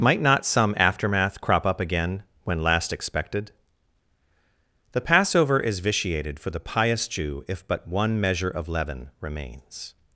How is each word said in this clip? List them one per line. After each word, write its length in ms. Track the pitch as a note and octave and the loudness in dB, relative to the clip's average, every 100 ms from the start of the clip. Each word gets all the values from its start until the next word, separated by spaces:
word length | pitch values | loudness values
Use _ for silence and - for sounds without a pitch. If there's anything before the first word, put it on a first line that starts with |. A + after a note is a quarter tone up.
Might 180 | A#2+ E3+ | 4 4
not 280 | D3 C#3 - | 4 2 2
some 260 | - A2 G2+ | 2 2 4
aftermath 640 | F#2 - G#2+ G2+ F#2+ - | 2 4 0 2 0 -2
crop 220 | - F2+ | 2 2
up 160 | F#2+ F#2 | 2 -2
again 440 | F2 F2 E2+ F#2+ - _ | -2 -2 -2 -6 -12 _
when 200 | - E2+ | -6 0
last 280 | D#2+ E2+ - | 2 2 0
expected? 600 | - - D#2+ D#2 G2+ G#2+ _ _ _ _ _ _ _ _ _ _ _ _ _ _ | -8 -4 -6 -4 -6 -6 _ _ _ _ _ _ _ _ _ _ _ _ _ _
The 60 | B2+ | -6
passover 600 | - E3+ G3 F3+ C#3+ C3+ | 4 4 6 4 4 2
is 180 | A#2 F#2+ | 0 -2
vitiated 640 | F#2+ G2+ F#2 D#2 D2+ C#2+ | -2 -2 -2 -4 -4 -6
for 100 | F#2+ | -8
the 100 | E2 | -8
pious 480 | - A2+ A2+ A#2 - | -4 0 2 0 -2
Jew 380 | - D2+ C#2 - | -4 -4 -6 -8
if 200 | F#2 - | -10 -4
but 200 | F2 D#2+ | -4 -2
one 320 | F2+ A2 A2 | -2 0 0
measure 300 | G2 F2 F#2 | 0 0 -2
of 180 | - D#2+ | -4 -4
leaven 440 | E2 D2 C2+ B1+ _ | -4 -4 -6 -12 _
remains. 760 | D2+ D2+ C2+ C2 _ - - _ _ | -8 -8 -10 -14 _ -16 -16 _ _